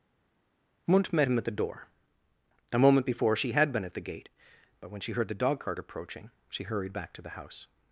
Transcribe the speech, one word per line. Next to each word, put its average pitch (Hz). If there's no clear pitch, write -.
Munt 190
met 147
him 123
at 110
the -
door; 98
a 120
moment 135
before, 117
she 120
had 147
been 110
at 90
the 95
gate, 82
but 95
when 104
she 110
heard 110
the 107
dog 127
cart 87
approaching, -
she -
hurried 98
back 90
to 90
the 85
house. -